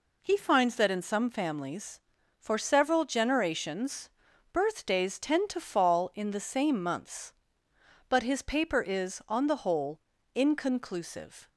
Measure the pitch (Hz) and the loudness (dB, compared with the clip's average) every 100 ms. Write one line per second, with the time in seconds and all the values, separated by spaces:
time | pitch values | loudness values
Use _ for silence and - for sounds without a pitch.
0 | _ _ - 392 - 277 247 233 202 185 | _ _ 0 0 4 4 4 2 2 2
1 | - 214 240 226 170 151 135 175 - - | -2 -2 -2 -2 -4 -4 -6 -10 -12 -18
2 | _ _ _ _ - 214 - 285 285 330 | _ _ _ _ -4 -2 4 4 6 2
3 | 311 233 226 262 180 160 165 160 262 - | 2 0 2 2 0 -2 -6 -6 -6 -8
4 | - _ _ _ _ 330 427 - - 185 | -14 _ _ _ _ -2 0 -2 -2 0
5 | 185 - - 320 403 349 - 208 180 170 | 0 -6 -2 0 0 -6 -2 2 4 4
6 | 180 - 208 202 - 262 294 240 175 135 | 0 -4 -4 -4 -4 0 0 0 -2 -4
7 | - - - _ _ _ _ _ _ _ | -8 -16 -16 _ _ _ _ _ _ _
8 | _ 254 233 269 - 294 320 262 - 190 | _ 0 2 -4 -2 -2 2 0 0 -2
9 | 185 - - 220 294 294 190 160 143 156 | -2 -8 -4 0 0 0 0 0 -2 -8
10 | _ _ _ 226 285 294 269 254 - 180 | _ _ _ 2 2 2 0 -4 -4 -8
11 | 160 - 76 - - | -8 -12 -14 -18 -20